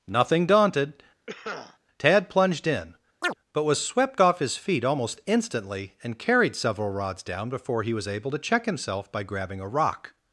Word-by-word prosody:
Nothing 165 +8 +3
daunted, 175 -8 +4 1.0
Tad 205 0 +5
plunged 190 -6 +2
in, 85 - -2 0.6
but 150 - 0
was 150 -1 +2
swept 260 - 0
off 180 -1 +6
his 140 -6 -1
feet 180 -11 -1
almost 125 -4 -1
instantly 100 - -2
and 115 -2 -8
carried 245 +1 +3
several 105 -4 -2
rods 95 -1 -6
down 100 +6 -6
before 125 -3 -3
he 115 +1 -3
was 105 -2 -4
able 105 +6 -5
to 150 - -3
check 230 +10 +1
himself 100 - -4
by 105 -2 -5
grabbing 95 -1 -7
a 95 - -9
rock. - - -1
130 Hz, 170 wpm, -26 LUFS, -, 1.0 s, off